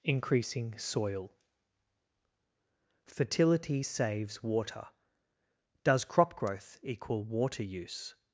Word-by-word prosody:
Increasing 125 -5 +1
Soil 100 -4 -2 1.7
Fertility 165 -4 +3
Saves 105 -6 -2
Water 115 -1 -2 1.0
Does 130 -4 +5
crop 175 0 +5
growth 100 -1 -5
equal 115 -3 -4
water 115 +2 -1
use? 95 -4 -8
115 Hz, 80 wpm, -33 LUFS, 105-135 Hz, 1.7 s, Does